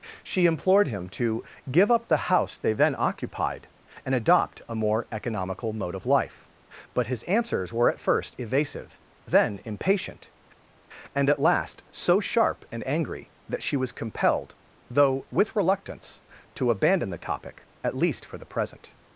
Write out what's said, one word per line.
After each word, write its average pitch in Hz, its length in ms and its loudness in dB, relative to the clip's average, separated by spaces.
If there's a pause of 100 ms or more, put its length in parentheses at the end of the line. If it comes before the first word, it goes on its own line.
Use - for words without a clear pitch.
(240)
She 180 240 2
implored 180 400 4
him 95 220 -4
to 113 340 -2 (260)
give 180 220 4
up 233 160 2
the 139 180 2
house 143 320 2
they 110 160 0
then 135 240 2
occupied, 104 720 -4 (340)
and 131 120 0
adopt 127 520 2
a 120 60 -6
more 110 380 0
economical 107 640 -4
mode 95 200 -4
of 95 140 -6
life; 123 420 0 (460)
but 123 100 2
his 117 200 -4
answers 120 460 0
were 117 160 2
at 156 120 0
first 117 400 0
evasive, 123 600 -4 (280)
then 139 360 2
impatient, - 680 -4 (800)
and 139 160 2
at 139 120 2
last 139 500 0
so 185 300 2
sharp - 500 0
and 113 160 -6
angry, 117 460 -4 (160)
that 117 160 -6
she - 100 -2
was 127 160 -2
compelled, 110 640 -2 (340)
though 135 400 2
with 185 280 0
reluctance, 180 640 -4 (320)
to 123 160 0
abandon 143 380 2
the 85 100 -6
topic, - 480 -8 (160)
at 127 140 -2
least 147 280 0
for - 140 -12
the 82 80 -12
present. - 500 -6 (220)